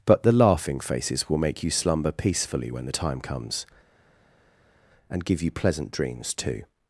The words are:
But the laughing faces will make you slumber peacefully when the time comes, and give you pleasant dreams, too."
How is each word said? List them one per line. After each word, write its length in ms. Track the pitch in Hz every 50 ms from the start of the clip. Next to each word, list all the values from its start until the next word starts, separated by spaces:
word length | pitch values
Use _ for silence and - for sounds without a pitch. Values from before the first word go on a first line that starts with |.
| _
But 180 | - - - -
the 80 | 113
laughing 480 | 117 120 120 104 90 76 - - 69 67
faces 500 | - - 65 62 - - 65 65 - -
will 80 | 78
make 260 | 78 80 78 - - -
you 60 | 82
slumber 420 | - - - 87 80 80 76 78
peacefully 600 | - - - 101 87 - - - - 67 60 60
when 160 | 62 62 64
the 60 | 65
time 300 | - - - 78 67 65
comes, 460 | - - 69 64 58 57 - - - _ _ _ _ _ _ _ _ _ _ _ _ _ _ _ _ _ _ _ _ _ _ _ _ _ _ _ _ _
and 160 | - 90 85
give 180 | - 95 80
you 80 | 82 80
pleasant 420 | - - - 95 76 78 65 50
dreams, 420 | - - 73 64 60 60 55 - -
too." 300 | - - 73 57 53 - _ _ _ _